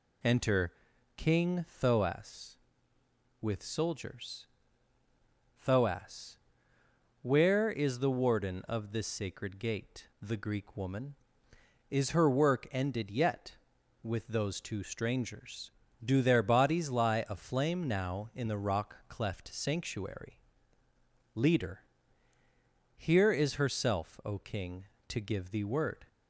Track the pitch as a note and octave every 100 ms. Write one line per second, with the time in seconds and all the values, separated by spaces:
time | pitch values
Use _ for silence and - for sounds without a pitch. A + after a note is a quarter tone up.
0 | _ _ A#2 A#2+ - G2 F2 _ _ _
1 | _ - D#3+ E3 F3 F3+ E3 - B2+ A2+
2 | F2+ - - - - - _ _ _ _
3 | _ _ _ _ A2 G2 - - E3+ D#3
4 | - A#2+ - - - _ _ _ _ _
5 | _ _ _ _ _ _ - C3 A2+ F2+
6 | - - - - _ _ _ _ _ _
7 | _ _ B2 C#3+ F3 G3+ A3 - C#3+ B2
8 | C3+ B2+ B2+ A2 F#2+ F#2 - A2+ G2+ A2
9 | G2+ - G2 - G2+ F#2+ A#2 G#2+ - -
10 | - _ G2+ A2 G#2+ G#2 - - F#2 G2
11 | C#3 C#3+ _ _ _ - _ _ _ C#3
12 | C3+ E3 D#3 B2+ D3+ B2+ - B2+ C#3 A#2+
13 | G2+ G#2+ E3 - - - _ _ _ _
14 | A2+ A2+ - A2 G2+ F#2+ - G#2+ F#2 -
15 | A2+ B2+ A2 - - - - _ _ _
16 | A2+ C3+ B2+ B2 G#2+ A#2+ C#3 E3+ D3+ B2
17 | A#2 A2+ - G2 - B2+ D3+ F3+ D#3 G2
18 | F#2 F#2 G#2+ B2+ A2+ G#2 G2+ G2 G2+ -
19 | _ - G#2+ F2 - - - E3 - G#2+
20 | F#2 - - - _ _ _ _ _ _
21 | _ _ _ - C#3+ E3+ F2+ F#2 _ _
22 | _ _ _ _ _ _ _ _ _ _
23 | - F3 G#3+ C#3+ D3 - C#3 - B2+ F#2+
24 | E2 - G#2+ G2+ - G#2+ F2+ F2+ F#2+ _
25 | _ A#2+ G2+ G#2 F#2 G#2+ G2+ C3+ C#3 -
26 | - _